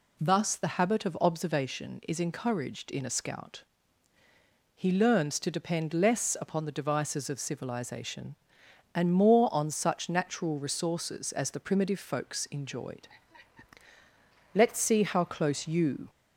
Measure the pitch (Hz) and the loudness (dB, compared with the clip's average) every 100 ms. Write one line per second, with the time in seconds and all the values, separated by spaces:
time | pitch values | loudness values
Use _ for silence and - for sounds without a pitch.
0 | _ _ 156 196 214 - 147 - 180 220 | _ _ 4 4 4 -2 -2 0 2 2
1 | 202 156 175 165 170 151 131 - - 127 | -2 2 2 2 -2 0 -2 -6 -10 -10
2 | - 160 170 - 240 202 127 107 - 139 | -6 -2 -2 -2 -2 -2 -4 -8 -8 -6
3 | 131 - - - - - _ _ _ _ | -4 -4 -6 -10 -12 -18 _ _ _ _
4 | _ _ _ _ _ _ _ _ 185 185 | _ _ _ _ _ _ _ _ 0 4
5 | 233 220 147 - 180 160 - 170 156 165 | 4 4 2 -2 -4 -4 -4 -2 0 2
6 | 202 240 - - - 160 151 139 143 147 | 2 2 -2 -4 -4 -4 -4 -4 0 0
7 | 147 151 131 135 - 139 131 120 123 120 | 0 -4 -4 -6 -6 -6 -6 -6 -6 -8
8 | 117 - 127 143 _ _ - - _ 170 | -10 -10 -12 -14 _ _ -20 -20 _ -2
9 | 175 180 208 233 240 147 151 - 170 - | 2 6 8 8 6 2 -2 0 -2 -2
10 | - 175 - - 170 147 143 - 170 170 | -2 -2 -2 -6 -4 -4 -4 -2 -2 -2
11 | - - - - 139 143 - 196 196 190 | -6 -8 -6 -4 -4 -6 0 0 2 -2
12 | - 131 - - - 143 135 127 - - | -4 -6 -4 -8 -6 -8 -8 -8 -10 -14
13 | - - _ - - - - - - - | -20 -20 _ -20 -20 -20 -20 -20 -20 -20
14 | _ _ _ _ _ 185 233 - - 220 | _ _ _ _ _ 4 4 4 2 4
15 | 196 185 175 - 151 139 - 165 156 123 | 4 2 0 0 0 0 -2 2 2 0
16 | - _ _ | -10 _ _